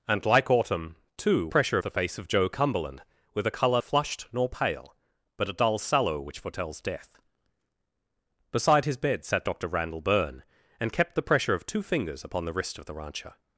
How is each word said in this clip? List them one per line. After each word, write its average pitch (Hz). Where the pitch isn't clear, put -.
And 104
like 123
autumn, 87
too, 139
pressure 123
the -
face 92
of 101
Joe 95
Cumberland, 90
with 104
a 135
colour 123
flushed -
nor 127
pale, 78
but 98
a 95
dull 110
sallow 101
which 71
foretells 80
death. -
Beside 147
his 139
bed 127
sat -
Doctor 90
Randall 82
Byrne 80
and 113
kept -
the 151
pressure 127
of 87
two -
fingers 87
upon 85
the 82
wrist -
of 80
the 80
rancher. 76